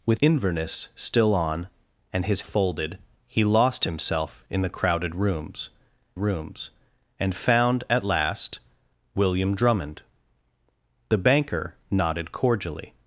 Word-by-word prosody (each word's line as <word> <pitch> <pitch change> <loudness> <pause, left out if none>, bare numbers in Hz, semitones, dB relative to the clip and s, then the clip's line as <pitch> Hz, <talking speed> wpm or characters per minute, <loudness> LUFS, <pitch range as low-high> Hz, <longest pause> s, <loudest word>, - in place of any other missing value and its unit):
With 115 0 +2
Inverness 95 - +2
still 110 -3 +4
on 85 -1 -1 0.4
and 95 0 -2
his 105 -2 +1
folded 90 -3 -2 0.3
he 110 - +1
lost 115 +5 +4
himself 80 -1 -2
in 95 - -2
the 95 - -1
crowded 85 -1 -1
rooms 95 -6 -3 0.5
rooms 95 -6 -4 0.5
and 95 -2 -1
found 120 +3 +3
at 125 +1 +3
last 100 -1 0 0.6
William 95 0 +1
Drummond. 100 -10 +1 1.1
The 110 - +3
banker 140 +8 +2 0.2
nodded 85 -3 -1
cordially. 105 - -2
95 Hz, 115 wpm, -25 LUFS, 85-115 Hz, 1.1 s, still